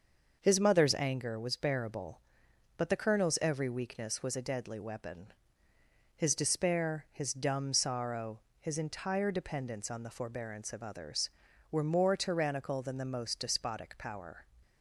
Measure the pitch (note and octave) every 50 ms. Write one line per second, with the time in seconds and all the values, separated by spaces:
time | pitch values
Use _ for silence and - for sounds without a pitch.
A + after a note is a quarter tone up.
0 | _ _ _ _ _ _ _ _ - G3+ G3 F#3+ G3+ G#3 G3 F3 D#3 C3 - -
1 | C#3 C3+ C3 B2+ A#2+ A#2+ A2+ A2 A2+ B2 - - - D3 C#3 B2+ A#2 A2 A2+ G#2
2 | F#2 E2 - - _ _ _ _ - _ _ _ _ _ _ - E3+ - G3 -
3 | - A3 G#3+ G#3 F#3+ E3 C#3+ - - D#3+ C#3+ C3 C#3 B2+ A#2+ B2 B2 A#2 - -
4 | A2+ A2 - - - C3 - C3 B2 C#3 C3+ B2 A2+ G2 A2+ G#2+ G2 A2 G#2+ A2
5 | - E2 F2 E2+ F#2 G#2+ - _ _ _ _ _ _ _ _ _ _ _ _ _
6 | _ _ _ - E3+ D3+ - - D3+ - - - - F3 F3 E3+ E3 D#3+ D#3 D#3
7 | - _ _ - D3 B2+ - C3+ C3 C#3+ C3+ C#3 C#3 C#3 C3 - - C#3+ B2+ B2
8 | A#2+ A#2+ A#2+ A#2 A2+ A2+ A2 A2+ _ _ _ _ - E3 D3 D#3+ D#3 D3+ - -
9 | - F#3+ F#3+ G3 G3+ G3+ F#3 F#3 - - D#3+ C#3 C3 A#2+ A2+ G2+ - - A#2+ A#2
10 | A#2 A#2 - - B2 A#2 A#2 B2 A#2 A2 G#2+ G#2+ G#2+ - - G#2 A2+ G#2+ G2 F2+
11 | D#2+ D2 - - - - _ _ - - - - _ _ - D#3 D3+ D3+ E3 F3
12 | F#3 F#3+ G3 F#3+ - F#3+ F3 E3 D#3 D3 C#3 C3+ - - C#3 C3+ B2+ C3+ C3 C3
13 | C3 C3 B2+ B2 A#2 A2 - - - A#2 - - - B2 A2 G#2+ - - - -
14 | - A#2+ G#2+ G2 F2 E2 D#2+ - - _ - - - _ _ _